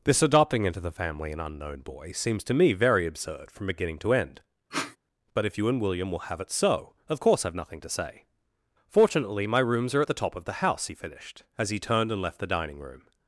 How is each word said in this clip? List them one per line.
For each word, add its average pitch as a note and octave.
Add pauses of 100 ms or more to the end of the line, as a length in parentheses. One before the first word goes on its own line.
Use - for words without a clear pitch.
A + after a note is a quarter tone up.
This C#3+
adopting D3
into F2+
the E2+
family D#2
an D2+
unknown D2
boy C#2+
seems A2
to B2
me D#3
very G2
absurd D2+
from -
beginning E2+
to A2
end. F2 (920)
But G#2+
if G#2
you G#2+
and C3
William F#2+
will E2
have F2
it -
so, - (120)
of D#3
course -
I've E2+
nothing E2
to -
say. - (640)
Fortunately G#2+
my A#2
rooms A#2+
are C#3+
at D3
the -
TOP -
of F2
the -
house," -
he D#2+
finished, - (140)
as G#2
he G#2
turned A2
and G#2
left F2
the G2
dining D#2+
room. C2 (240)